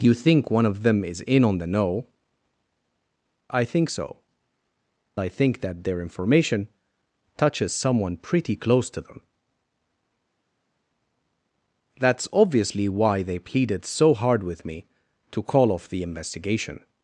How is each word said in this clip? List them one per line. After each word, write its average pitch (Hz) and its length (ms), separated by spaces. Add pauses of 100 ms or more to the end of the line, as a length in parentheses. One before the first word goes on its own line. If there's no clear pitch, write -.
"You 117 140
think 160 340
one 113 160
of 104 160
them 107 220
is 87 180
in 131 220
on 101 160
the 85 80
know?" 101 400 (1400)
"I 123 120
think 165 260
so. - 280 (1000)
I 95 80
think 131 320
that 90 240
their 92 160
information 104 720 (680)
touches 131 380
someone 104 420
pretty 170 400
close 120 360
to - 100
them. - 180 (2750)
That's 127 340
obviously 117 560
why 98 360
they 90 160
pleaded 107 440
so 156 300
hard 117 300
with 85 200
me 82 220 (460)
to 107 100
call 123 300
off 85 160
the 90 160
investigation." 85 800 (200)